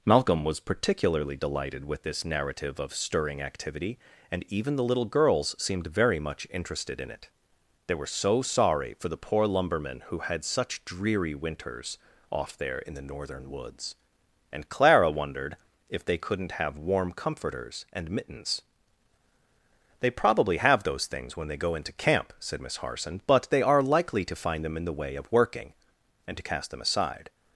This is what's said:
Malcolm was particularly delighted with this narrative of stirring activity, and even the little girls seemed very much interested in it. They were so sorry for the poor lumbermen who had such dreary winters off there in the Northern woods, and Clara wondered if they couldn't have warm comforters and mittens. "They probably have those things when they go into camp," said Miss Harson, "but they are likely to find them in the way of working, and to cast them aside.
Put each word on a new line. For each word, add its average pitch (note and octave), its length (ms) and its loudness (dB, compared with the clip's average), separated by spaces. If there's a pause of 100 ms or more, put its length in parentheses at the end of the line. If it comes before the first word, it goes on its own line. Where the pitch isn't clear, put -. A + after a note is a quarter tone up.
Malcolm E2+ 380 6
was D#2 160 0
particularly D#2+ 760 0
delighted C#2 500 -4
with D2 160 -4
this - 240 -6
narrative C#2+ 540 -4
of C#2+ 160 -6
stirring D2+ 440 -2
activity, D2+ 600 -6 (320)
and F2+ 180 -2
even A2 260 0
the C3 80 0
little B2 220 2
girls A2 540 2
seemed F2+ 260 -2
very F#2+ 340 2
much D2 300 -6
interested F2 500 -6
in C2 120 -8
it. - 180 -16 (560)
They - 80 0
were C#2+ 140 -4
so G#2+ 340 2
sorry D#2 540 2
for - 140 -6
the D#2+ 80 -4
poor G#2+ 280 2
lumbermen E2 640 0
who E2+ 100 -4
had D#2+ 260 -4
such - 420 -4
dreary F2+ 500 0
winters C#2 640 -8 (320)
off C#2 260 -4
there C2+ 220 -4
in - 160 -10
the C#2 60 -8
Northern C#2 520 -10
woods, B1 460 -12 (560)
and - 160 -10
Clara C3 420 8
wondered C#2+ 460 -4 (320)
if - 160 -6
they F2 120 0
couldn't F#2 360 -4
have D2+ 260 -4
warm F#2 320 0
comforters C2+ 800 -6
and E2 180 -8
mittens. - 540 -6 (1400)
"They B2+ 120 2
probably B2+ 480 4
have B2+ 260 6
those C2+ 220 -2
things B1+ 280 -8
when D#2 140 -6
they D2+ 80 -4
go E2+ 180 0
into D2+ 160 -8
camp," - 480 0
said C#2+ 240 -8
Miss B1+ 160 -10
Harson, E2 480 -8
"but C3 240 6
they C#3 140 4
are C#3 180 6
likely C3+ 440 2
to F2 100 -4
find D#2+ 280 -2
them D#2+ 140 -2
in E2+ 80 -4
the E2+ 80 -2
way C#2+ 220 -4
of C#2 180 -6
working, A#2 400 2 (540)
and F#2 100 -8
to - 60 -12
cast - 260 -4
them B1 140 -10
aside. - 480 -2 (240)